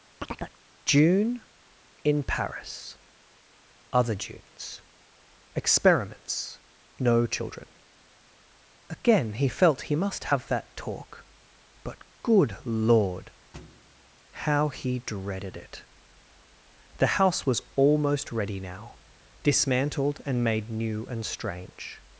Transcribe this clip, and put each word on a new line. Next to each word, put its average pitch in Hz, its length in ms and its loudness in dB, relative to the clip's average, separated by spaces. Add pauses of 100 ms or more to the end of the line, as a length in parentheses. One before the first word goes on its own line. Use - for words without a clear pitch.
(840)
"June 196 580 4 (600)
in 147 200 2
Paris" - 760 -6 (960)
other 120 220 2
Junes - 680 -12 (760)
"experiments" - 1040 0 (400)
no 120 280 4
children. - 400 -8 (1200)
Again 131 460 2
he 131 120 0
felt 151 460 2
he - 20 4
must 190 380 -2
have 131 160 0
that - 300 -4
talk. - 500 -10 (560)
But, - 160 -10 (240)
good 170 420 4
Lord, 110 680 2 (1160)
how 151 220 2
he 127 320 -4
dreaded 95 560 -6
it. - 260 -16 (1160)
The - 200 2
house 190 260 2
was - 180 0 (120)
almost 147 560 2
ready 101 300 -4
now, 95 380 -12 (440)
dismantled 143 840 0
and 123 200 0
made 110 260 0
new 110 360 -2
and 113 200 -6
strange. - 720 -10 (180)